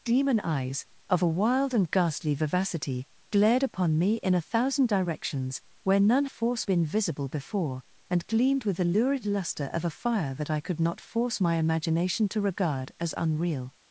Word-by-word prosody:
Demon 255 0 +3
eyes, 140 -7 -3 0.2
of 180 - +3
a 175 - +4
wild 245 +10 +2
and 190 -8 +2
ghastly 165 -5 +1
vivacity, 150 -4 -2 0.2
glared 215 +5 +4
upon 180 - +1
me 200 +6 +3
in 185 - +3
a 180 - +2
thousand 255 - +1
directions, 160 - -2 0.2
where 195 +1 +4
none 240 +8 +5
force 235 -3 -2
been 175 -4 +2
visible 150 -6 -1
before, 140 -1 -4 0.3
and 175 -1 -1
gleamed 255 +3 +2
with 200 -4 -1
the 180 - +1
lurid 235 +7 +1
lustre 190 -8 -2
of 165 - -2
a 170 - +1
fire 175 - -2
that 150 +1 -4
I 150 - +1
could 165 +1 -5
not 165 +1 0
force 230 -3 -2
my 170 -2 +3
imagination 165 +5 +1
to 215 0 -1
regard 165 -9 -1
as 170 -1 -3
unreal. 155 -5 -1
180 Hz, 175 wpm, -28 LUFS, 155-220 Hz, 0.3 s, none